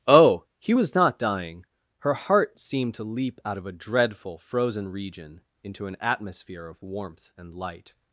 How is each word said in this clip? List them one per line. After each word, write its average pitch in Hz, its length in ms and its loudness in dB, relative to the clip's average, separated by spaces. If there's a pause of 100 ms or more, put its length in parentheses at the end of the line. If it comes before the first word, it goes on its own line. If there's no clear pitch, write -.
Oh, 127 380 8 (120)
he - 160 0
was 233 240 2
not 180 240 2
dying! 90 460 -4 (340)
Her 143 140 0
heart - 460 0
seemed 123 360 -4
to 113 80 -10
leap 120 420 -6
out 101 120 -4
of 92 100 -10
a 95 60 -10
dreadful 104 680 -2
frozen 113 500 -4
region 90 520 -12 (220)
into 101 240 -10
an 95 120 -10
atmosphere 95 680 -8
of 82 140 -18
warmth 95 560 -12
and 87 160 -18
light. 87 400 -12 (200)